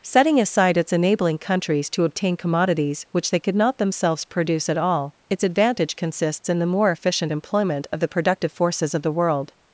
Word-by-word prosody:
Setting 270 +2 +5
aside 190 -5 +3
its 170 0 0
enabling 175 -2 +2
countries 155 -5 -1
to 175 - +1
obtain 180 +3 -1
commodities 165 -4 0
which 175 -2 0
they 180 - +1
could 195 +4 -2
not 235 +6 +2
themselves 190 -6 -1
produce 165 -3 -1
at 160 - 0
all, 160 -4 -1
its 195 +1 -2
advantage 200 -3 +1
consists 160 -1 -4
in 175 - +1
the 170 - 0
more 190 +3 +3
efficient 170 -1 -1
employment 155 -1 -2
of 155 - -4
the 165 - 0
productive 175 -2 0
forces 175 -1 -1
of 165 - -1
the 160 - -1
world. 150 -4 -1
175 Hz, 190 wpm, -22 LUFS, 160-190 Hz, -, Setting